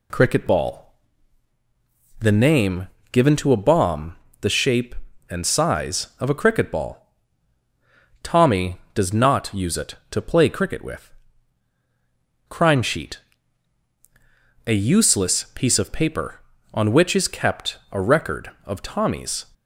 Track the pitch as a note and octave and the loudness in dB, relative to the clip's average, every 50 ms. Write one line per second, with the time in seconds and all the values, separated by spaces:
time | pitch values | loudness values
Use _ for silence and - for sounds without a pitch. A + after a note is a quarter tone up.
0 | _ _ - - C3 B2+ - G2 - - G2 E2+ C2+ B1 - - - _ _ _ | _ _ 2 2 2 2 2 -2 0 2 0 2 0 -2 -6 -10 -20 _ _ _
1 | _ _ _ _ _ _ _ _ _ _ _ _ _ _ _ _ _ _ _ _ | _ _ _ _ _ _ _ _ _ _ _ _ _ _ _ _ _ _ _ _
2 | _ _ - - A2 A2 G#2 G#2 A#2+ D3+ D#3+ C#3 G#2 F#2+ F2+ F2+ F#2 - _ _ | _ _ -12 -2 0 2 4 6 4 4 4 4 2 0 -2 -4 -6 -10 _ _
3 | _ _ - B2 B2 D3 D3+ C#3+ - C#3+ B2+ G2+ G2 C#3 D#3+ E3+ B2 F2+ D#2+ D2 | _ _ 0 4 4 4 4 4 4 2 2 4 4 2 4 4 4 2 0 -4
4 | D2+ E2+ - - _ _ _ _ - G2+ - - - D3 A#2+ A#2+ A#2+ - - - | -8 -10 -12 -16 _ _ _ _ -4 -2 0 0 0 0 0 0 -2 -4 -10 -12
5 | - - - - _ _ F2 F2+ F2 - - - D#3 E3+ A2 D#2 C#2 C#2 - - | -12 -12 -18 -20 _ _ -8 -6 -4 -2 0 0 0 0 0 -2 -4 -4 -6 -6
6 | - - _ _ A#2+ C3 C#3+ - - A3 A3+ - G#2+ - - D#2+ C2+ A1 - - | -8 -8 _ _ -4 -4 -4 2 0 0 2 2 -2 -2 -4 -6 -6 -6 -10 -16
7 | _ _ _ _ _ _ _ _ _ _ _ _ _ _ _ _ _ _ _ _ | _ _ _ _ _ _ _ _ _ _ _ _ _ _ _ _ _ _ _ _
8 | _ _ _ _ - - - E3+ E3+ D3 G#2 F#2 F2+ F2+ F2+ - - _ _ A2+ | _ _ _ _ -10 0 4 4 4 4 4 0 -2 -4 -6 -12 -18 _ _ -2
9 | G2 F2 G2+ A2 B2 C#3 C3+ G2+ - - - G2 F#2 F2 D#2+ D#2 C#2+ - - - | -2 0 2 2 2 2 2 0 -4 -6 -6 -4 -4 -4 -4 -6 -8 -10 -14 -20
10 | _ _ - G#2+ - - - E3+ D#3 A#2 - - G3 F#3 - - - B1+ A#1+ - | _ _ -8 -6 -6 0 2 4 4 4 2 -2 -6 -6 -6 -12 -10 -14 -14 -14
11 | - _ - - _ _ _ _ _ _ _ _ _ _ _ _ _ _ _ _ | -18 _ -20 -20 _ _ _ _ _ _ _ _ _ _ _ _ _ _ _ _
12 | _ _ _ _ _ _ _ _ _ _ - - E3+ E3 D3 C3 G#2 - - E2+ | _ _ _ _ _ _ _ _ _ _ -2 2 4 4 4 2 0 -2 -4 -6
13 | C#2 - - - _ _ _ _ _ _ _ _ _ _ _ _ _ _ _ _ | -8 -12 -14 -18 _ _ _ _ _ _ _ _ _ _ _ _ _ _ _ _
14 | _ _ _ _ _ _ _ _ _ _ _ _ _ A2+ A2+ G2+ G2 A#2 E3+ A3 | _ _ _ _ _ _ _ _ _ _ _ _ _ -2 -2 0 2 2 2 4
15 | A3 - - G#2+ F#2 F2+ - - - - _ - - B2 - - F#2+ - - - | 4 2 2 2 0 0 -2 -4 -4 -8 _ -4 -2 0 0 0 -2 -4 -2 -2
16 | D#3+ D#3 - - C#2 B1+ - - _ _ _ _ _ _ - A2 G#2+ G#2+ G#2+ D3+ | -2 -2 -2 -6 -8 -8 -12 -20 _ _ _ _ _ _ -4 -2 0 4 4 4
17 | F3+ F3+ - G3 F3 - - - - G#2 - - - - - - _ _ - G2 | 2 4 0 -2 -2 -2 -6 -2 -2 -2 -2 -2 -8 -10 -10 -10 _ _ -6 -4
18 | F#2 G#2 C#3+ D#3 - - D#2 A1+ - - - _ _ - G2 - - - - G3+ | 2 2 2 2 0 -6 -8 -8 -10 -16 -20 _ _ -10 -10 -10 -10 -8 -6 -4
19 | A3 E3+ F#2 C#2 B1 - - - - _ _ _ _ | -2 -2 -4 -6 -8 -8 -10 -10 -10 _ _ _ _